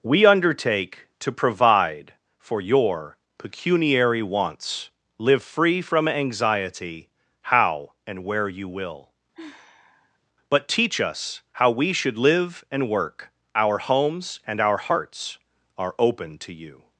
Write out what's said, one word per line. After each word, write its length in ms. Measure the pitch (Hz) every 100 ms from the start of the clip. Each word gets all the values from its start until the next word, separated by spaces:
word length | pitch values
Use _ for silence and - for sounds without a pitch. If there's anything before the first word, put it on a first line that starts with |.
We 220 | 113 160
undertake 800 | 208 196 170 147 123 101 92 - _ _
to 120 | -
provide 800 | 123 131 101 120 104 85 76 71 _ _ _
for 200 | - 110
your 580 | 92 135 110 85 76 _ _ -
pecuniary 880 | 107 - 175 175 156 131 123 117
wants; 640 | 101 101 87 - - - - _ _ -
live 240 | 117 139
free 360 | - - 170 180
from 240 | - 160 156
anxiety, 1000 | 143 139 104 113 107 92 - 90 82 - _ _ _ -
how, 360 | 123 98 76 71 _ -
and 180 | 92
where 240 | 90 107 101
you 180 | 92 95
will; 420 | 92 90 73 69 _ _ - 320 - - _ _ _ _ _ _ _ _
but 180 | 139 -
teach 320 | - 226 -
us 400 | 92 71 - - _
how 180 | - 127
we 240 | 117 170
should 240 | 175 139 110
live 460 | 135 170 180 170 _
and 160 | 139 123
work; 440 | 104 80 - - _ _
our 240 | 110 107 104
homes 640 | - 135 147 170 180 - -
and 140 | 107
our 160 | 107 101
hearts 600 | - 165 - - - - _ _ _ -
are 160 | 92 -
open 380 | 120 120 82 76
to 80 | -
you." 300 | 82 80 65 _